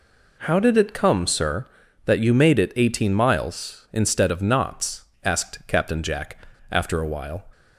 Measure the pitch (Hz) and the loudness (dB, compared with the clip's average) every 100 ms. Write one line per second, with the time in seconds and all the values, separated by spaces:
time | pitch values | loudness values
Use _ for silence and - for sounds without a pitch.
0 | _ _ _ _ - 175 240 226 202 - | _ _ _ _ -2 2 4 2 0 0
1 | 196 107 87 - 78 85 - _ _ _ | 0 2 0 -2 -2 -2 -8 _ _ _
2 | - 98 113 120 156 123 92 123 120 - | 0 2 4 6 6 4 2 2 0 2
3 | 107 98 123 85 62 - - - _ 113 | 0 2 2 0 -4 -10 -14 -16 _ -4
4 | 101 - 92 85 98 131 - - - - | -2 0 0 0 0 0 -2 -6 -10 -10
5 | _ _ 98 85 - - - 85 - 80 | _ _ -4 -4 -6 -14 -2 -2 -2 -6
6 | 78 71 76 - - - - 90 - 82 | -4 -8 -10 -16 -20 -20 -6 -4 -2 -4
7 | 80 73 69 82 - _ _ | -4 -6 -8 -12 -14 _ _